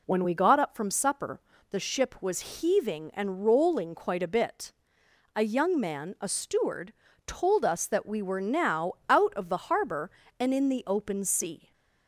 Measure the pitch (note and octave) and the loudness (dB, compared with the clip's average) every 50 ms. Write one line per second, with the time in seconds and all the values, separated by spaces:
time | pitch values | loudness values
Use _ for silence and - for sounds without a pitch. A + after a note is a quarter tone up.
0 | _ - F#3+ F#3 F#3 F3+ E3+ D#3+ F#3 G3+ C4 D4 C#4+ C#4 _ - G#3+ G3 - - | _ 0 0 2 2 0 2 4 6 6 8 6 4 0 _ -4 -4 -2 -2 2
1 | - C#4 C#4 _ - - - - _ _ _ _ _ _ - G3 - - - C4 | 2 2 0 _ -6 -8 -8 -12 _ _ _ _ _ _ -6 -6 -4 -4 0 0
2 | C4 B3 - - - F#3 F3 - - - - - - E4+ F#4+ G4+ D4 A3 D#3+ D3+ | -2 -2 -2 -6 -4 -4 -4 -4 -8 -10 -10 -4 0 2 2 2 2 0 -6 -6
3 | D#3 D3+ - - G3+ G3 F#3+ F#3 G3+ A3 A3+ C4+ D#4+ F4+ E4 A#3+ E3+ E3 E3 - | -10 -10 -6 -6 -4 -4 -4 0 2 4 4 6 4 4 2 0 -4 -4 -8 -8
4 | - - F3+ F3+ F3+ E3+ F3 A#3 G#3 - - - - - _ _ _ _ _ _ | -4 -4 -2 -2 -2 0 0 0 0 0 -4 -14 -18 -18 _ _ _ _ _ _
5 | _ _ _ _ _ _ _ G#3+ A3 G#3+ G#3+ C4 D4+ F#4 F#4 D4 A3 E3 D3+ C#3 | _ _ _ _ _ _ _ -2 -2 0 2 0 2 2 2 0 0 -2 -4 -6
6 | D3 F3+ G#3+ _ - G3 - - - _ - A4 G#4+ A#3 - - F3 G3+ _ _ | -8 -10 -10 _ -6 -6 -6 -6 -4 _ 0 0 0 0 -2 -6 -10 -14 _ _
7 | _ _ _ _ _ - - - - F#4 G#4 G4+ B3+ F3 E3 - - - - - | _ _ _ _ _ -14 -8 -2 2 2 2 4 2 0 0 0 -2 -2 -2 -2
8 | - - G#3+ G#3+ G3+ F#3 F#3+ F#3+ F#3+ G#3 C4 E4+ E4 A3 D#3+ D#3 E3 F#3 - _ | -2 -4 -6 -6 -4 -4 -4 -4 -2 -2 0 0 0 0 0 0 -2 -4 -6 _
9 | _ - B3+ D#4+ G4+ - - - F#3+ E3+ F#3 F3 - - E4 G4+ G#4 A3+ E3 C#3+ | _ 4 4 6 4 2 0 -6 -4 -4 -4 -4 0 0 0 0 0 -2 -4 -6
10 | D#3 G3 _ - _ - _ _ B3 C4 C4 C4+ C#4 C4+ C4 B3 - - G3 G#3+ | -6 -8 _ -20 _ -20 _ _ 0 0 2 2 2 0 0 -2 -2 -2 -2 -2
11 | G#3 - G3+ G3 G3 - - - - E3 D3+ - _ _ _ _ _ _ _ _ | -2 -2 -4 -4 -2 -2 -2 -2 -2 -4 -8 -12 _ _ _ _ _ _ _ _
12 | _ | _